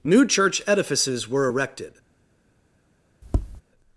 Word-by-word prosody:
New 210 Hz, -, +6 dB
church 195 Hz, -5 st, +2 dB
edifices 135 Hz, -, 0 dB
were 135 Hz, +1 st, 0 dB
erected. 130 Hz, +1 st, -4 dB
140 Hz, 75 wpm, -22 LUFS, 130-195 Hz, -, New